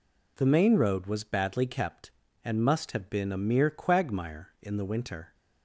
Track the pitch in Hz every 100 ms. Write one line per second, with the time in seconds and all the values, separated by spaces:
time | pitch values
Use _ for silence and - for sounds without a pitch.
0 | _ _ _ - 135 151 214 214 107 95
1 | 92 107 - 101 98 123 127 - 87 _
2 | - _ _ _ 113 110 120 156 - 110
3 | 92 104 98 95 104 123 151 - - 180
4 | 160 98 82 78 82 _ 104 104 95 110
5 | 120 82 80 _ _ _